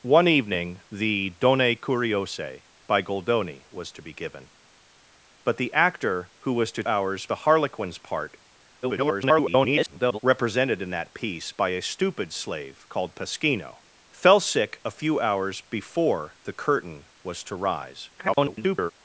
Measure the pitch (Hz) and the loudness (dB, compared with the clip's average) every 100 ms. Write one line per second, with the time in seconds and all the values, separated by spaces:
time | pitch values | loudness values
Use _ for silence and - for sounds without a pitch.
0 | 123 156 175 151 107 90 87 90 - 101 | 8 6 8 4 2 -2 -2 -8 -14 -4
1 | 110 101 95 90 127 135 127 117 - 123 | -2 0 -4 2 4 4 2 2 -2 -2
2 | 117 104 92 - 73 65 _ _ - 104 | 0 0 -2 -8 -10 -12 _ _ 0 0
3 | 95 98 87 120 90 69 - 98 82 - | 0 -4 0 0 -2 -10 -16 -14 -12 -14
4 | 80 76 80 73 65 _ _ _ _ _ | -18 -10 -12 -12 -20 _ _ _ _ _
5 | _ _ _ _ - 117 123 151 175 - | _ _ _ _ -4 -2 0 2 2 2
6 | 113 90 90 _ 135 120 113 - 120 104 | -2 -2 -6 _ -4 0 -2 -2 -2 0
7 | 95 95 - 107 151 160 143 - 95 82 | 0 -4 -6 -2 4 4 2 -4 -8 -10
8 | - 80 76 - _ _ _ _ 127 110 | -8 -8 -8 -14 _ _ _ _ -4 0
9 | 143 98 135 160 143 131 127 143 - - | 0 0 2 4 4 4 4 0 -2 0
10 | 123 107 127 123 117 110 131 98 92 87 | -2 2 2 2 2 2 2 0 -2 -4
11 | 82 - 113 85 - - 95 92 - - | -6 -6 -6 -6 -10 -2 0 0 -4 -2
12 | 190 - 87 - - 80 69 - - - | -2 -2 -8 -6 -6 -8 -8 -16 -8 -6
13 | 90 - 95 - 156 117 67 - _ _ | -6 -6 -10 -2 -2 -2 -6 -16 _ _
14 | _ - 185 202 - 135 107 - 110 - | _ 4 6 6 4 0 -2 -4 -8 -4
15 | 156 147 117 101 95 95 - 110 - 170 | -2 0 0 0 -2 -6 -8 -10 -6 0
16 | 165 90 76 - - - - 139 87 73 | 0 0 -4 -12 -12 -6 0 0 -2 -14
17 | 73 _ 92 87 - 92 95 80 65 67 | -18 _ -10 -10 -10 -2 -2 -2 -6 -14
18 | - - - - 143 - 190 185 87 _ | -18 -6 0 2 0 0 -2 0 -2 _